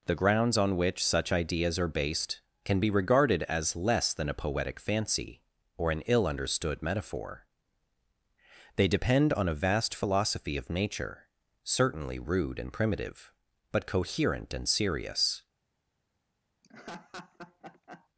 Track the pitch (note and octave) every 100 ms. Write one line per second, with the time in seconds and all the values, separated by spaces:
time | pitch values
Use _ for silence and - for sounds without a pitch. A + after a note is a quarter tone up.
0 | - D#2+ F#2+ G#2+ A#2+ A2 G2 F2+ F2+ -
1 | - E2+ - F2+ E2 E2+ E2+ E2+ F2 D2+
2 | D2 D#2 - - _ _ - G2 G#2+ G2+
3 | F#2 B2+ C#3 F2 - E2 D#2 E2+ G2 A2
4 | - - D2 - D#2 C#2 C2+ - - G#2+
5 | G#2+ - - - _ _ _ - E2 D#2
6 | - A#2+ F2 C#2 C2+ - D#2+ C#2+ D#2 G#2
7 | - B1+ G#1 - _ _ _ _ _ _
8 | _ _ _ _ _ - - - F#2+ F#2+
9 | A2 C3 D3+ B2 F#2 D2+ F#2 G#2+ - -
10 | G#2+ G2 G#2+ - - C#2 - F2 G#2 -
11 | A1+ - _ _ _ _ - - B2+ D#2+
12 | C2+ B1+ B1+ F#2 C#2 A#1+ B1 - A2 G2
13 | G#1 - - _ _ _ _ G#2+ - F#2+
14 | F2 - C3+ C2 G#1 B1+ - - G#2 C#2+
15 | G#1 - - - _ _ _ _ _ _
16 | _ _ _ _ _ _ _ - - F3+
17 | - F3+ F3 _ F3 _ F3 - - -
18 | _